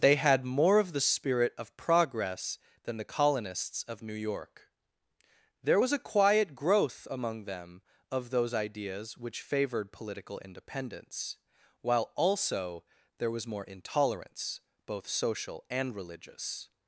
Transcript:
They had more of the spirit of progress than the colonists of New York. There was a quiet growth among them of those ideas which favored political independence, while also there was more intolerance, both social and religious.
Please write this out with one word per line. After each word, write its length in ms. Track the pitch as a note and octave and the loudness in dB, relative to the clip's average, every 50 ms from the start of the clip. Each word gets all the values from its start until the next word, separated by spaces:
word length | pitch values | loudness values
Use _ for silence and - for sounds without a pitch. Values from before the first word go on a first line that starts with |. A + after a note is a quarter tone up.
They 140 | - C#3 D3 | 8 6 6
had 280 | C#3 C#3 D3+ C3+ C3+ B2+ | 6 6 4 4 4 4
more 360 | B2+ B2+ C#3 D#3 F#3 G3+ G#3+ | -2 2 4 4 6 6 4
of 140 | G3+ F3+ D3+ | 4 2 -2
the 80 | C#3+ | 0
spirit 520 | - - - - - C#3 B2+ B2 A#2+ A#2+ _ - | 0 0 0 0 0 0 2 4 2 2 _ -6
of 180 | A#2 - _ | -12 -12 _
progress 800 | - - - E3 F3 E3+ C3+ B2 A2+ G2+ F#2+ F#2 - - - - - _ _ _ _ _ | -8 0 4 4 4 4 4 0 -2 -2 -2 -2 -6 -6 -8 -8 -10 _ _ _ _ _
than 120 | - A2+ | -6 -6
the 160 | A2 G#2+ - - | -6 -8 -6 0
colonists 720 | - D3 D3 C#3+ B2 G#2+ F#2+ F2+ - - - - - - | 4 4 4 4 2 -2 -4 -6 -6 -8 -6 -8 -10 -8
of 180 | - A#2 G2 | -8 -10 -10
New 140 | G#2+ A2 G#2+ | -8 -8 -6
York. 560 | G#2+ G#2+ G#2+ G#2 F2 D#2 _ _ - - _ _ _ _ _ _ _ _ _ _ _ _ _ _ _ _ _ _ _ | -4 -2 -4 -4 -4 -8 _ _ -20 -20 _ _ _ _ _ _ _ _ _ _ _ _ _ _ _ _ _ _ _
There 180 | - C3+ E3 | 2 4 4
was 140 | G3 B3 B3 | 4 4 2
a 140 | C#4+ C4 _ | 0 -4 _
quiet 500 | - - G#3 G3 G3+ G#3+ G#3+ G#3+ E3+ C#3+ | 0 2 4 6 6 6 4 2 0 -4
growth 500 | B2 C#3 E3 G3+ G#3+ E3+ B2+ - - - - | -2 2 4 4 4 4 2 -2 -10 -8 -8
among 340 | C3+ C3 B2 A#2 A2 A2 G#2 | -4 -2 -2 -4 -4 -6 -8
them 380 | G2+ F#2+ F2+ F2 F2 F2 F#2+ _ _ _ _ _ _ | -8 -8 -8 -8 -12 -16 -18 _ _ _ _ _ _
of 220 | C3+ C3 B2 A#2 | -4 -4 -4 0
those 240 | B2+ B2 A#2+ A#2 A#2+ | 0 2 2 2 0
ideas 600 | A2 G#2+ G#2+ G#2 G#2+ G2+ G2 F#2+ G2+ A2 A2 - | -2 -2 -2 -4 -6 -6 -4 -4 -6 -8 -10 -12
which 240 | - A#2 A#2 - - | -10 -10 -8 -8 -10
favored 500 | - - D3 C#3 C#3 B2+ B2 A2+ G#2 F#2+ | -6 -2 0 0 0 0 0 -4 -4 -4
political 480 | - - A2+ G#2 G2+ G2 - - G2+ - | -10 -10 -8 -8 -8 -8 -8 -10 -10 -10
independence, 1000 | - G2 F2+ F#2+ _ - - C3+ C3+ A#2+ F#2+ F2 - _ - - - - - _ _ _ _ _ _ _ _ _ | -8 -12 -14 -16 _ -8 -8 -6 -6 -6 -10 -12 -14 _ -12 -10 -10 -10 -12 _ _ _ _ _ _ _ _ _
while 320 | - A#2+ A#2+ A#2+ A2 - _ | 0 2 2 2 2 -2 _
also 680 | - D#3 F#3+ G3+ G3 - - A#2+ G2 F#2 F2+ F2 E2+ _ _ _ _ _ _ _ _ | 2 2 2 2 2 0 -2 -2 -2 -2 -4 -6 -10 _ _ _ _ _ _ _ _
there 120 | A#2 A#2 | -2 -2
was 140 | A2+ A#2 A2 | -2 -2 -4
more 200 | A#2 G#2+ G2+ G2 | -4 -6 -6 -6
intolerance, 960 | - F#2+ F#2+ _ - - D3 C#3+ B2+ A2 F2+ - - _ - - - - - _ _ _ _ _ | -8 -12 -16 _ -2 2 4 4 4 2 -2 -6 -12 _ -10 -8 -8 -8 -10 _ _ _ _ _
both 220 | - G#2+ G2+ - - | -8 -8 -6 -6 -6
social 560 | - - - A#2 A2 - - - E2 D#2+ _ _ | -4 0 0 0 -2 -2 -6 -8 -10 -12 _ _
and 240 | B2 C3 C3 C3 A2 | -4 -4 -4 -4 -4
religious. 720 | G2+ F#2 E2+ E2+ D#2+ - - - - - - - - - _ _ _ _ | -8 -8 -10 -12 -14 -14 -18 -14 -10 -10 -8 -8 -10 -12 _ _ _ _